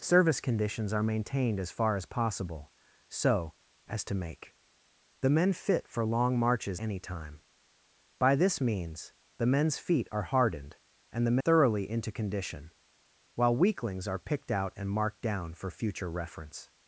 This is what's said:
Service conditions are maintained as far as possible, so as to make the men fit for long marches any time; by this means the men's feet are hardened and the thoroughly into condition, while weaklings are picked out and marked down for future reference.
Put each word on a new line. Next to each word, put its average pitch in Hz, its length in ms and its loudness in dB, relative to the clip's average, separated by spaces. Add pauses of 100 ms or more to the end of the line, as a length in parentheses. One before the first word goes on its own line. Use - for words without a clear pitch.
Service 170 380 6
conditions 107 500 0
are 107 120 2
maintained 110 560 0
as 90 100 -4
far 110 260 0
as 92 120 -4
possible, 90 640 -4 (360)
so 95 460 0 (340)
as - 160 -6
to - 120 -4
make 85 400 -8 (680)
the 131 80 2
men 170 240 4
fit - 340 0
for - 160 -2
long 120 360 2
marches 117 420 0
any 104 200 -4
time; 78 440 -10 (760)
by 131 160 4
this 170 280 2
means 90 500 -4 (240)
the 117 80 -2
men's 143 320 2
feet 151 340 0
are 104 220 -2
hardened 87 460 0 (340)
and 120 140 0
the 120 120 4
thoroughly 131 500 4
into 110 320 -4
condition, 95 520 -6 (640)
while 120 200 4
weaklings 110 520 0
are 95 200 -4
picked - 220 -4
out 98 260 -2
and 98 140 -4
marked 107 320 -2
down 92 320 -4
for 95 160 -8
future 98 400 -4
reference. 82 640 -8 (160)